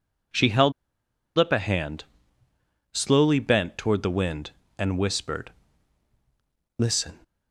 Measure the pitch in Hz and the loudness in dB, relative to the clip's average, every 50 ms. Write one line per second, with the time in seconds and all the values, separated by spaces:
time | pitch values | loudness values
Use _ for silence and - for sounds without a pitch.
0 | _ _ _ _ _ _ - - 123 120 101 131 135 147 - _ _ _ _ _ | _ _ _ _ _ _ -2 0 0 2 4 4 4 2 2 _ _ _ _ _
1 | _ _ _ _ _ _ _ 160 170 170 151 107 90 104 98 87 78 73 78 78 | _ _ _ _ _ _ _ 0 2 2 0 -2 0 -2 -2 -2 -2 -6 -8 -12
2 | - _ _ _ _ _ _ _ _ _ _ _ _ _ _ _ _ _ - - | -14 _ _ _ _ _ _ _ _ _ _ _ _ _ _ _ _ _ -8 -8
3 | - - 139 139 151 151 151 139 113 - 120 107 90 87 - - - 110 107 95 | 0 2 4 4 4 4 2 0 2 2 2 2 2 -2 -8 -6 -2 0 0 0
4 | 87 95 90 98 95 87 80 76 76 - _ _ _ _ _ - 98 98 95 90 | 0 -2 0 0 0 -2 -2 -6 -8 -12 _ _ _ _ _ -4 -2 -2 0 0
5 | 98 98 - - - - 78 80 - - _ _ _ _ _ _ _ _ _ _ | -2 -2 -2 -6 -6 -6 -8 -8 -8 -14 _ _ _ _ _ _ _ _ _ _
6 | _ _ _ _ _ _ _ _ _ _ _ _ _ _ _ - 117 117 - - | _ _ _ _ _ _ _ _ _ _ _ _ _ _ _ -2 -2 0 0 -4
7 | - - - - - _ _ _ _ _ | -4 -6 -14 -20 -20 _ _ _ _ _